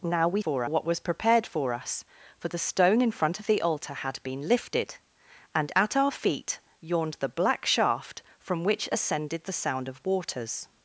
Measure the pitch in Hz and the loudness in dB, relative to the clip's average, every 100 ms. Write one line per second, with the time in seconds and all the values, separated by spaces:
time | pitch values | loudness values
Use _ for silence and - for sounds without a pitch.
0 | 170 170 165 202 185 135 123 156 165 170 | 0 2 2 2 0 0 0 0 0 -2
1 | - 170 226 233 - 165 135 120 - - | -2 0 4 4 2 -2 0 -2 -6 -10
2 | - - - - 165 170 - - 180 226 | -10 -20 -20 -8 -6 -4 -2 4 6 6
3 | 247 - 156 175 - 214 170 147 - 139 | 2 2 0 0 0 2 2 0 -4 -6
4 | 135 - 131 135 151 240 - 131 101 - | -6 -6 -8 -6 2 0 2 -2 -2 -8
5 | _ _ _ - - 156 147 - 208 269 | _ _ _ -20 -4 -2 2 2 2 2
6 | 277 - 196 143 - - _ _ 160 170 | 0 0 -2 -2 -6 -12 _ _ -2 0
7 | 160 151 131 143 196 - - - 175 120 | 0 -2 -4 0 0 0 0 2 2 2
8 | - - - - - 170 175 202 - - | -4 -16 -18 -20 -4 -2 0 0 -2 -2
9 | - 151 151 165 - 180 147 131 127 131 | 0 -2 -2 -6 -6 -4 -2 -2 -4 -6
10 | 190 190 - 127 113 - - _ | -2 -2 -2 -6 -6 -8 -12 _